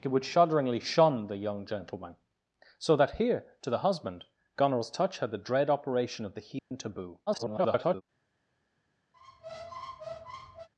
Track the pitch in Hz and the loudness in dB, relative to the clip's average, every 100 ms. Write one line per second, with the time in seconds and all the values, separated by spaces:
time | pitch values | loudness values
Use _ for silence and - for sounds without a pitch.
0 | 139 135 135 170 170 156 131 117 - - | 2 0 4 4 6 4 2 -2 0 6
1 | 160 127 104 101 104 104 98 104 90 98 | 6 4 -4 -4 -4 -4 -6 -6 -6 -10
2 | 90 85 _ _ _ _ - _ - 147 | -12 -16 _ _ _ _ -20 _ 2 4
3 | - - 240 151 - _ - 113 185 185 | 4 4 0 0 -4 _ -4 0 0 0
4 | 98 87 - _ _ - 139 123 113 - | -6 -10 -18 _ _ 0 2 2 -2 -2
5 | - - 120 104 98 131 147 143 - 123 | -2 0 -4 -4 0 2 4 2 2 0
6 | 123 - 104 104 - 135 _ 127 113 95 | 0 -4 -8 -10 -10 -12 _ -10 -8 -8
7 | 90 85 - 208 113 107 - 120 165 190 | -10 -8 -4 -4 -4 0 0 2 0 -2
8 | _ _ _ _ _ _ _ _ _ _ | _ _ _ _ _ _ _ _ _ _
9 | _ 1047 1047 1047 659 659 659 1017 1047 988 | _ _ -20 _ -16 -14 -12 -12 -12 -14
10 | 640 640 988 1047 - 659 659 | -14 -14 -14 -18 -18 -20 -20